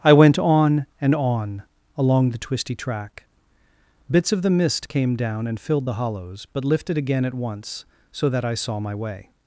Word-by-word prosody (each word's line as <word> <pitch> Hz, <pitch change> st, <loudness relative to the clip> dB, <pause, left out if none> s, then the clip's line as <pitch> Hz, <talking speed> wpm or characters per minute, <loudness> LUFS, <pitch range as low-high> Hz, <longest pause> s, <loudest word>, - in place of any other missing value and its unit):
I 150 Hz, -2 st, +10 dB
went 150 Hz, -1 st, +9 dB
on 150 Hz, -3 st, +4 dB
and 140 Hz, 0 st, +3 dB
on 115 Hz, -8 st, -2 dB, 0.3 s
along 130 Hz, -3 st, +3 dB
the 120 Hz, -, -8 dB
twisty 130 Hz, +2 st, -4 dB
track, 105 Hz, -3 st, -8 dB, 0.8 s
bits 175 Hz, +3 st, +3 dB
of 210 Hz, -4 st, +1 dB
the 195 Hz, -, +1 dB
mist 175 Hz, -3 st, +1 dB
came 130 Hz, -4 st, 0 dB
down 115 Hz, -2 st, -3 dB
and 115 Hz, -1 st, -5 dB
filled 145 Hz, -4 st, -2 dB
the 125 Hz, -, -3 dB
hollows 100 Hz, -4 st, -7 dB
but 135 Hz, -1 st, -4 dB
lifted 155 Hz, +3 st, 0 dB
again 135 Hz, -2 st, 0 dB
at 130 Hz, -, -4 dB
once 115 Hz, -4 st, -7 dB, 0.3 s
so 145 Hz, -, -1 dB
that 125 Hz, -1 st, -2 dB
I 120 Hz, -1 st, -2 dB
saw 110 Hz, -1 st, -4 dB
my 105 Hz, 0 st, -6 dB
way. 105 Hz, -2 st, -9 dB
130 Hz, 190 wpm, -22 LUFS, 110-150 Hz, 0.8 s, I